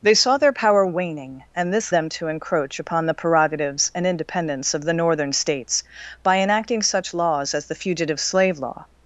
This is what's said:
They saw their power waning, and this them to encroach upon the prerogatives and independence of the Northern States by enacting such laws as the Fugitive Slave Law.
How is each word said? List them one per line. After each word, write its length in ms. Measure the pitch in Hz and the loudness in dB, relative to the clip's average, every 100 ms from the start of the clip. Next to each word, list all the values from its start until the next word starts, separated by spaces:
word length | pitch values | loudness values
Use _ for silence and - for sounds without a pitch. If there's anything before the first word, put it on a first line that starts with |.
They 120 | 208 | 4
saw 240 | 214 254 277 | 4 4 4
their 140 | 294 | 4
power 300 | - 220 202 | 4 4 6
waning, 600 | 190 170 180 151 131 131 - | 4 0 -4 -6 -10 -16 -10
and 160 | 180 175 | -4 0
this 220 | 208 208 | 0 2
them 180 | 175 160 - | 0 0 -4
to 120 | 160 | -6
encroach 500 | 160 - 170 147 - | -6 -2 -2 -2 -8
upon 260 | - 165 | -4 0
the 80 | 160 | 0
prerogatives 760 | 156 170 165 156 151 143 143 - | -2 2 4 4 0 -4 -2 -2
and 120 | 180 180 | 0 -2
independence 680 | 175 156 185 160 139 - | -2 -4 -4 -4 -4 -4
of 120 | 156 | -4
the 120 | 151 170 | -2 0
Northern 360 | 170 156 143 | 2 2 0
States 500 | 135 - 143 117 - - - - - | -2 -2 -4 -4 -6 -6 -20 -18 -2
by 160 | 185 190 | 2 2
enacting 420 | 190 214 214 233 | 2 0 0 -2
such 320 | 196 196 - | 0 -2 -4
laws 400 | 170 170 147 143 | -2 0 0 -2
as 140 | 151 - | -4 -6
the 80 | |
Fugitive 440 | 202 190 165 156 147 | -6 -4 -2 -2 -2
Slave 380 | - 185 190 160 | 0 2 2 0
Law. 300 | 127 - - _ | -8 -10 -18 _